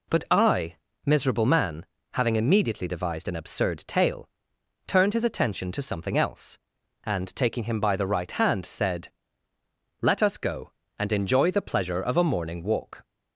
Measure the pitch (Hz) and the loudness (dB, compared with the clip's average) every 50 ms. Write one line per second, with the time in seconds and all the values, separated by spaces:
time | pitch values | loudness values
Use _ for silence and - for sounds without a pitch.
0 | _ _ - 160 - - 175 190 226 214 131 95 82 82 - _ _ _ _ _ | _ _ -2 -2 0 0 2 4 4 4 2 2 -2 -4 -8 _ _ _ _ _
1 | _ 139 151 143 - 139 110 107 113 120 160 156 110 87 78 80 - _ _ _ | _ 2 2 4 4 2 2 2 2 4 4 2 2 -2 -4 -8 -12 _ _ _
2 | _ _ - - 120 117 113 110 110 131 180 214 165 117 107 - 92 85 87 82 | _ _ -4 0 0 2 2 2 4 4 4 4 2 0 -2 -4 -4 -4 -4 -2
3 | 90 87 82 82 - 101 90 82 - - - - 120 95 82 - - - - - | -2 -4 -4 -4 -4 -4 -6 -4 -4 -2 0 0 0 0 0 -4 -8 -4 0 0
4 | 190 120 71 52 - _ _ _ _ _ _ _ _ _ _ _ _ - - 185 | 2 2 0 -4 -12 _ _ _ _ _ _ _ _ _ _ _ _ 2 2 4
5 | 190 208 208 233 214 233 - - 151 113 101 - 95 90 90 - 139 - 98 82 | 4 4 2 2 0 0 0 0 -2 0 0 -4 -6 -4 -4 -4 -2 -2 -4 -4
6 | 80 98 101 143 143 90 - - - - - _ _ _ _ _ _ _ _ _ | -2 -2 0 0 0 0 -4 -8 -8 -8 -10 _ _ _ _ _ _ _ _ _
7 | _ 113 104 92 90 - - - 131 120 - 123 107 113 113 107 104 104 98 95 | _ -2 -2 -2 -2 -4 -2 0 0 0 0 -2 -2 -2 -2 0 2 0 2 0
8 | 101 95 101 90 90 - - - 226 185 123 98 90 - - - 110 95 90 87 | 0 0 0 -2 -2 -4 -2 0 0 0 0 -2 -4 -4 -2 -2 0 0 -2 -4
9 | - - _ _ _ _ _ _ _ _ _ _ _ _ _ _ _ _ _ _ | -6 -12 _ _ _ _ _ _ _ _ _ _ _ _ _ _ _ _ _ _
10 | - 135 196 - 214 202 - - - 98 80 67 67 - _ _ _ _ _ - | 0 0 2 2 2 0 0 -2 -4 -4 -4 -4 -10 -12 _ _ _ _ _ -6
11 | 107 98 107 101 101 95 127 131 151 180 175 208 - - - 107 95 87 87 90 | -2 0 0 0 2 2 4 4 4 2 0 -2 -2 0 -2 -2 0 0 -2 -2
12 | - - 127 165 175 165 113 90 82 80 85 87 82 101 110 82 - _ - - | -2 0 0 2 2 2 2 0 -2 -4 -6 -6 -2 -2 -2 -2 -2 _ -20 -20
13 | - _ _ _ _ _ _ | -20 _ _ _ _ _ _